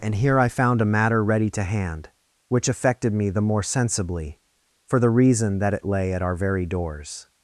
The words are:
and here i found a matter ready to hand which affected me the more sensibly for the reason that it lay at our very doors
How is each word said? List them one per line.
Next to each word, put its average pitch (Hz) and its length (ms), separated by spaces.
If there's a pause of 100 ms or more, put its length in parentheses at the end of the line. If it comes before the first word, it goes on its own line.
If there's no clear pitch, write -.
and 107 120
here 135 240
i 123 100
found 123 320
a 110 40
matter 110 380
ready 107 280
to 107 120
hand 87 460 (380)
which 123 200
affected 123 440
me 104 180
the 101 120
more 107 200
sensibly 87 760 (480)
for 135 100
the 117 120
reason 113 500
that 101 140
it - 100
lay 95 280
at 90 100
our 90 120
very 95 320
doors 82 640 (160)